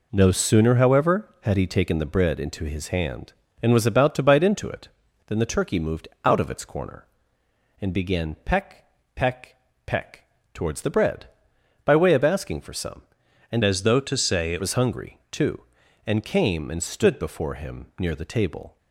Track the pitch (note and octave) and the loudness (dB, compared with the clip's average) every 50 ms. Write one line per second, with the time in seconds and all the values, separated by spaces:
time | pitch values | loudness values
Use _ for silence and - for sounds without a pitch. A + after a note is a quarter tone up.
0 | _ _ - G2 F#2+ F#2 F#2 - - - A#2 A2 A2 A#2+ B2 B2 C3 B2+ C3+ C#3 | _ _ 4 6 6 6 6 2 2 4 6 6 6 6 6 6 6 6 4 4
1 | D3+ E3+ F3+ G#3+ G#3+ _ _ _ - A#2 F#2+ G2 F#2+ F2+ - G2+ F2 - F2 D#2+ | 4 2 0 0 -2 _ _ _ -2 0 2 2 0 0 0 -2 0 0 0 -2
2 | D#2 D2 - F#2+ F#2 E2 C#2+ C2+ C#2+ D2+ - - E2 D2+ D2+ D2+ - - - F2+ | -2 -2 0 2 2 2 0 -2 -6 -8 -8 -8 -8 -8 -8 -8 -8 -6 -4 -4
3 | E2+ C#2 A#1+ - - - _ _ _ _ _ _ - A#2 A#2+ A#2 G#2+ A#2+ G2+ B2+ | -4 -4 -6 -10 -14 -18 _ _ _ _ _ _ 0 2 2 4 2 2 2 2
4 | C#3 D#3 - - C3+ C#3+ C#3+ D3 E3+ G3+ G#3 - - - - - - _ _ _ | 2 2 0 0 4 4 4 6 4 2 0 -2 -6 -10 -10 -12 -16 _ _ _
5 | _ _ _ _ _ _ A2 G#2+ A2+ - - G3+ F#3 - G#2+ F2+ D#2 D#2 D#2+ D#2+ | _ _ _ _ _ _ -2 -2 -2 0 -2 -4 -2 -2 -2 -2 -2 -2 -4 -6
6 | - - _ _ - - A#3 F#3 E2+ C2 B1 - - _ - C#2+ B1 - - - | -8 -16 _ _ 0 2 2 2 0 -4 -6 -12 -12 _ -10 -10 -10 -10 -14 -20
7 | _ _ _ _ _ _ _ _ _ _ _ _ _ _ _ _ G#2 F#2+ E2+ G2 | _ _ _ _ _ _ _ _ _ _ _ _ _ _ _ _ -6 -4 -4 -4
8 | F2+ F#2 F#2+ E2+ E2 D#2 D2+ _ _ - F3+ G3+ - - - _ _ _ _ _ | -2 -2 -2 -2 -2 -6 -8 _ _ -2 -2 -2 -2 -6 -20 _ _ _ _ _
9 | _ _ _ - C#3+ B2+ B2+ - - _ _ _ _ _ _ _ _ - A#2+ F#2+ | _ _ _ -2 -2 -2 -2 -4 -20 _ _ _ _ _ _ _ _ -6 -6 -6
10 | - - - - _ _ _ _ _ _ _ - F#2 D#2+ D2 - - - - - | -6 -10 -20 -20 _ _ _ _ _ _ _ -6 -6 -6 -6 -6 -8 -2 0 0
11 | - - - - - - _ _ _ _ _ _ _ _ _ _ _ - D3 D#3 | 0 0 -2 -6 -16 -20 _ _ _ _ _ _ _ _ _ _ _ 2 4 4
12 | F3 F#3 D#3+ B2+ C#3 D3+ F#3+ F#3+ - - D#2+ C#2+ - - - - - - - - | 6 4 4 4 4 2 0 -2 -4 -6 -8 -8 -8 -10 -12 -10 -10 -10 -12 -14
13 | _ _ _ _ _ _ _ _ _ _ - A#2 G#2+ G2+ F#2+ F#2 G2 A2+ A#2 C#3 | _ _ _ _ _ _ _ _ _ _ -2 0 2 2 0 2 2 2 2 2
14 | C3+ - C#3 B2 - - G2+ F2 E2 E2 E2+ E2+ G2 F#2+ - B2 B2+ B2 F2 A#1+ | 0 -2 -4 -4 -2 -2 -2 -2 -2 -4 -4 -4 -6 -4 -2 0 0 0 -2 -6
15 | G1+ - - _ _ _ - - D#3 G#2+ - - _ _ _ _ _ _ _ _ | -12 -14 -18 _ _ _ -4 -2 -2 -2 -2 -6 _ _ _ _ _ _ _ _
16 | _ - G#2 G#2+ - - - G3+ F3 A2+ F2 D#2+ D2 B1+ D#2 E2+ - - - - | _ -2 -2 -2 -2 -2 0 0 0 0 0 -2 -6 -6 -8 -8 -8 -10 -4 2
17 | A#2 - - - E2 D#2 - - E2 C#2+ B1+ B1+ D2+ C2 B1+ B1 - _ _ - | 2 2 2 0 -10 -10 -6 -6 -6 -6 -6 -8 -10 -12 -12 -14 -16 _ _ -4
18 | F#2 E2+ D#2 D2 D#2+ - - A#2 G#2 E2 - - - - _ _ _ _ | -4 -4 -4 -4 -8 -6 -2 -2 -2 -2 -4 -10 -14 -16 _ _ _ _